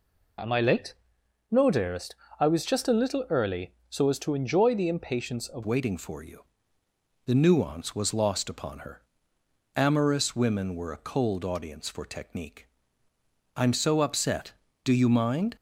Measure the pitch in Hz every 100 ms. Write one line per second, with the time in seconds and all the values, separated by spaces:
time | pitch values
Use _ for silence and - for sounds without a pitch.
0 | _ _ _ - 113 120 120 208 - -
1 | _ _ _ _ _ 233 269 139 90 90
2 | - - - - 151 165 - 262 - 220
3 | 254 277 - 147 104 90 92 _ _ -
4 | 139 135 - 143 123 165 233 220 170 170
5 | - 123 - 120 - 131 104 127 127 90
6 | - 73 80 - _ _ _ _ _ _
7 | _ _ - 127 165 165 80 78 - 101
8 | 101 110 107 92 - - 73 71 69 69
9 | _ _ _ _ _ _ _ - 139 147
10 | 147 143 - 120 120 101 95 87 85 76
11 | - 139 117 92 92 90 82 73 - -
12 | 73 - - 95 76 - _ _ _ _
13 | _ _ _ _ _ - 127 123 156 156
14 | 143 - - 85 - _ _ _ - 127
15 | 123 120 117 139 214 -